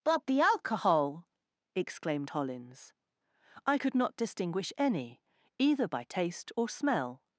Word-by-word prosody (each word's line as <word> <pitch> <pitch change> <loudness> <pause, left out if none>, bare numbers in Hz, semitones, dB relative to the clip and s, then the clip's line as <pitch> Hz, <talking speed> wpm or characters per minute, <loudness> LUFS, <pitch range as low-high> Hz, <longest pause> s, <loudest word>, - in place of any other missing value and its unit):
"'But 320 0 +3
the 265 +2 +4
alcohol!' 175 - +3 0.5
exclaimed 150 -5 -3
Hollins. 130 -2 -7 0.7
"I 280 +1 +4
could 270 -1 0
not 250 -1 +2
distinguish 195 -5 -3
any, 150 - -1 0.4
either 280 -3 +4
by 120 - -5
taste 175 +4 -4
or 235 +1 +1
smell. 140 - -1
190 Hz, 120 wpm, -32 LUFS, -, 0.7 s, the